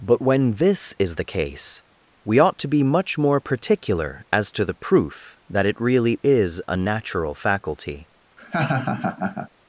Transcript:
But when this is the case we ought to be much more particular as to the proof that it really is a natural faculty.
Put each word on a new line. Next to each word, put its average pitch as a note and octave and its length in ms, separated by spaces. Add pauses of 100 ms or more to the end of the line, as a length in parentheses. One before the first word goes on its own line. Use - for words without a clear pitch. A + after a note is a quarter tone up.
But A2+ 180
when C3 340
this F3+ 440
is F2+ 160
the E2+ 180
case C#2+ 520 (400)
we A2 160
ought F3 200
to - 80
be C#3+ 160
much D3+ 340
more C#3+ 220
particular E2 920
as G#2 200
to G#2 140
the F2 80
proof - 640 (120)
that G2 160
it G#2+ 140
really A#2 420
is G2+ 460
a - 80
natural F#2 640
faculty. D#2 720 (1600)